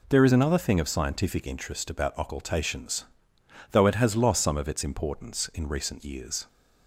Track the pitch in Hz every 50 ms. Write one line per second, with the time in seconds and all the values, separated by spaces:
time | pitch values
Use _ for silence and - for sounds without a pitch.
0 | - - 139 135 135 131 127 127 135 156 175 175 - - 101 85 78 - - -
1 | 76 69 - - 101 85 - 85 - 69 65 69 - - - - - - - -
2 | 73 69 - - 73 - 78 67 - - 87 82 78 - - 65 62 - - -
3 | - _ _ _ _ _ _ _ _ _ - - - _ - 107 98 101 98 107
4 | 123 117 101 113 123 120 101 - - 82 73 73 71 78 76 - - 73 67 -
5 | 80 76 69 - 62 58 - - - - _ 90 80 71 76 67 - - - -
6 | - 71 67 64 64 - - - - _ _ _ _ _ _ _ _